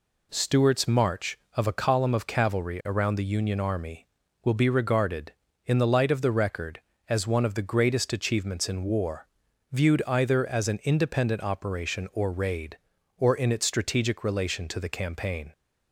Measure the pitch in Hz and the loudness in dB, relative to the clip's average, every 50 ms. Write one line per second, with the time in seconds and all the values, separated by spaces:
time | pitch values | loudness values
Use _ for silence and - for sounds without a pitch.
0 | _ _ _ _ _ _ - - - - 139 135 135 135 131 - - - 117 123 | _ _ _ _ _ _ -6 -6 -2 2 4 4 6 4 4 2 0 2 4 4
1 | 113 95 87 - - - - _ _ _ _ - 107 107 101 - - - 131 127 | 4 2 0 -4 -8 -10 -10 _ _ _ _ -2 -2 -2 -2 0 2 2 2 4
2 | 131 127 123 110 - - - 127 113 107 98 95 87 87 87 90 - 101 98 104 | 2 2 0 0 -2 -2 0 0 0 2 0 -2 -4 -4 -6 -6 -6 -2 0 0
3 | 104 104 104 101 98 98 104 107 110 107 101 101 98 98 95 87 80 80 82 - | 2 2 0 0 0 0 0 0 0 0 0 0 -2 -2 -2 -4 -6 -8 -10 -12
4 | _ _ _ _ _ _ _ _ _ 123 113 107 127 127 127 131 117 - 117 110 | _ _ _ _ _ _ _ _ _ -2 2 4 2 2 4 2 2 2 2 2
5 | 107 90 85 78 76 - _ _ _ _ _ _ _ - 123 123 123 117 120 127 | 2 0 -2 -6 -8 -12 _ _ _ _ _ _ _ 0 2 2 4 4 4 4
6 | 135 139 151 131 135 131 110 113 107 98 - - 85 80 82 - _ _ _ _ | 4 2 0 0 0 0 2 2 0 0 -2 -6 -10 -10 -10 -16 _ _ _ _
7 | _ - 117 110 95 110 113 120 120 110 101 110 101 98 117 117 117 127 123 123 | _ -2 -2 -2 0 0 2 2 2 0 0 -4 -4 0 2 2 4 4 2 0
8 | - - - 104 - - 120 107 92 98 90 85 - - 95 92 92 98 110 110 | -2 -4 -4 -6 -2 0 0 0 0 -4 -4 -4 -4 -4 -4 -4 -2 -2 0 0
9 | 95 82 78 - - _ _ _ _ _ _ _ _ _ 131 131 147 156 151 147 | 0 -2 -4 -8 -14 _ _ _ _ _ _ _ _ _ 0 2 4 4 4 2
10 | - - 127 127 131 120 131 131 127 - 131 117 104 110 104 107 - 143 147 156 | 2 0 0 0 2 2 2 0 0 0 -2 -2 0 0 -2 -2 0 0 2 2
11 | 160 - - 135 127 113 110 107 104 101 98 - - 101 92 87 85 - - 104 | 0 0 0 0 0 0 0 -2 -2 -4 -4 -4 -4 -6 -6 -4 -4 -6 -6 -6
12 | 92 92 _ 104 101 98 90 90 95 95 90 82 78 76 - _ _ _ _ _ | -8 -6 _ -2 -2 -2 0 -2 -2 -2 -2 -4 -6 -10 -14 _ _ _ _ _
13 | _ _ _ _ 127 123 127 - 127 120 117 113 - - - 120 107 - - 123 | _ _ _ _ 2 2 4 4 2 0 0 0 -2 -2 -2 -2 -2 0 0 0
14 | 113 120 113 - - 107 101 101 92 90 - - 87 82 - 95 90 87 - - | 2 0 -2 -2 -4 -2 -2 -2 -2 -2 -4 -6 -6 -8 -6 -6 -6 -6 -6 -6
15 | 98 85 82 - - 98 90 80 73 76 - _ _ _ _ _ _ _ | -6 -6 -6 -6 -6 -4 -4 -6 -8 -12 -18 _ _ _ _ _ _ _